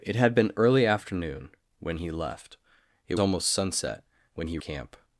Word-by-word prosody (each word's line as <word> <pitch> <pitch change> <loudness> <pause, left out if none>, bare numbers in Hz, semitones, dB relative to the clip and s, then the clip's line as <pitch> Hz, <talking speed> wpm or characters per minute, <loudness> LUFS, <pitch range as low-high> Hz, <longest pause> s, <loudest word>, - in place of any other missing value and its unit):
It 100 - -5
had 120 0 +5
been 115 -3 +4
early 120 +3 +6
afternoon 90 -10 -2 0.3
when 85 -1 -6
he 85 +1 -7
left. 80 -1 -8 0.5
It - - -3
almost 95 -4 +2
sunset 95 -3 -1 0.3
when 80 - -6
he 80 0 -5
camp. - - -10
95 Hz, 160 wpm, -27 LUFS, 80-110 Hz, 0.5 s, early